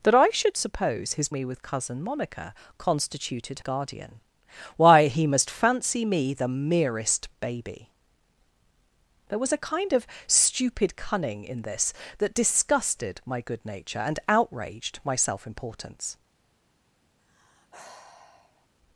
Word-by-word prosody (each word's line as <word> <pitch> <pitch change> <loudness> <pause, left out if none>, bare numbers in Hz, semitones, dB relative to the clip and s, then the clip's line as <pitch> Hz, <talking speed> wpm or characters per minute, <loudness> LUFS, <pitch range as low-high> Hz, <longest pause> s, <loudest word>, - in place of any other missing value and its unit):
That 215 +3 +6
I 290 +8 +9
should 435 -3 +1
suppose - - -2
his 150 -2 -2
me 135 -3 -5
with 130 0 -10
Cousin 130 0 -6
Monica 280 +9 -7 0.2
constituted 145 -6 -4
guardian? 135 -4 -8 0.6
Why, 160 -2 +10
he 155 +2 0
must 135 -2 +3
fancy 240 0 +1
me 150 -10 -1
the 125 -1 -3
merest 135 -5 0
baby. 120 -1 -9 1.4
There 205 +2 -3
was 265 +3 -1
a 300 - -2
kind 345 +2 -3
of 250 -2 +2 0.2
stupid 235 -7 +4
cunning 105 - -5
in 120 -3 -10
this 110 - -1 0.3
that 205 - -2
disgusted 240 +3 +2
my 125 -1 -5
good 115 -1 -10
nature 100 -5 -10
and 155 +1 -3
outraged 125 - -1
my 135 -2 -2
self 100 -4 +1
importance. 110 0 -10
145 Hz, 120 wpm, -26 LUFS, -, 1.4 s, Why